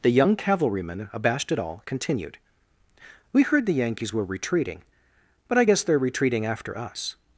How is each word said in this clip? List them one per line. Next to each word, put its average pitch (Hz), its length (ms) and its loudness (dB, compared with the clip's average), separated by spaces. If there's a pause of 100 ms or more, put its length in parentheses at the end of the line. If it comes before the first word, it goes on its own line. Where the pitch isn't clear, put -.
The 127 80 4
young 139 260 6
cavalryman, 104 760 -2
abashed 117 380 -2
at 147 80 0
all, 85 260 -8
continued: 127 540 -6 (920)
"We 277 100 4
heard 277 240 0
the 151 140 0
Yankees 117 300 -4
were 110 140 0
retreating, 95 560 -4 (680)
but 247 120 2
I 240 60 4
guess 202 200 4
they're 156 160 4
retreating 127 460 0
after 110 320 -6
us." - 400 -10 (200)